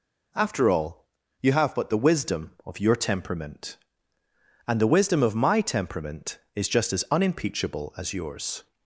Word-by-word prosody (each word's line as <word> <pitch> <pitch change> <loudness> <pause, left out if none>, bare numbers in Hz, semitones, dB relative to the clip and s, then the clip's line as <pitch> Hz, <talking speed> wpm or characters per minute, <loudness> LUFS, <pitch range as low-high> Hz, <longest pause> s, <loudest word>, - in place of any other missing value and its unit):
"After - - +3
all, 80 +1 -2 0.3
you 135 0 +5
have 150 -2 +2
but - - -3
the 110 - +3
wisdom 135 - +1
of - - -12
your 110 +3 +5
temperament, 90 -9 -4 0.9
and 115 -2 0
the 110 - +6
wisdom 180 - +4
of 110 -3 +2
my 205 - +4
temperament 80 - -4 0.2
is 100 0 -1
just 115 -4 +2
as 95 - +1
unimpeachable 150 - -1
as - - -4
yours." - - -6
110 Hz, 150 wpm, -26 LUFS, 90-150 Hz, 0.9 s, the